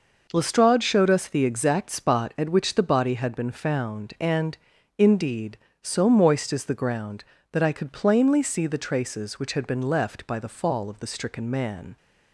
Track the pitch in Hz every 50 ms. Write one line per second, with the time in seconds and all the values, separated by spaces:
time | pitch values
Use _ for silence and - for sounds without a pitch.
0 | _ _ _ _ _ _ - 170 160 - - 233 226 226 247 247 233 - - 208
1 | 190 185 190 185 - - - 151 135 123 113 117 - 147 147 185 - - - -
2 | _ - 123 117 117 - - - 156 156 170 190 - - - - 190 - 147 131
3 | 127 127 123 117 131 123 110 - 120 120 117 - - 156 151 139 123 110 107 107
4 | 104 104 - _ 165 165 160 160 160 160 151 _ _ _ _ _ _ _ _ -
5 | 208 208 208 185 175 139 120 110 110 107 110 _ _ _ _ _ _ - - 180
6 | 180 226 247 214 180 156 151 - - - 151 131 - - 135 - 131 123 120 113
7 | 107 107 104 104 - _ _ _ _ _ - 160 160 156 147 - - 135 - -
8 | - 208 208 233 254 269 285 294 269 - - 185 165 151 156 147 - - 147 127
9 | 127 - - 113 104 104 - - 139 - - 147 127 - 123 127 127 131 160 156
10 | 117 104 - - - - 120 113 104 117 - - - 170 139 117 101 104 104 -
11 | 113 - - - - 123 - - 113 117 123 135 131 110 104 90 - 87 101 _
12 | _ _ _ _ _ _